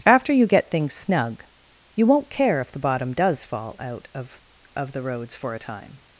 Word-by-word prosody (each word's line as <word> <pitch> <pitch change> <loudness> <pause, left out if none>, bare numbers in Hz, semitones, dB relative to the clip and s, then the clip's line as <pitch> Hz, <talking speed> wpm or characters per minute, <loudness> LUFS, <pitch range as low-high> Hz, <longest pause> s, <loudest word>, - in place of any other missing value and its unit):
After 260 +6 +7
you 250 -4 +6
get 195 -1 +3
things 150 -4 0
snug, 120 - 0 0.5
you 225 +1 +4
won't 285 +2 +4
care 255 - +2
if 125 - -7
the 140 - -11
bottom 130 -2 -2
does 180 -2 +2
fall 110 +1 -9
out 120 -3 -10
of 130 -1 -12 0.3
of 140 -1 -6
the 135 - -7
roads 120 -2 -6
for 115 - -7
a - - -8
time. - - -12
140 Hz, 205 wpm, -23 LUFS, 125-210 Hz, 0.5 s, After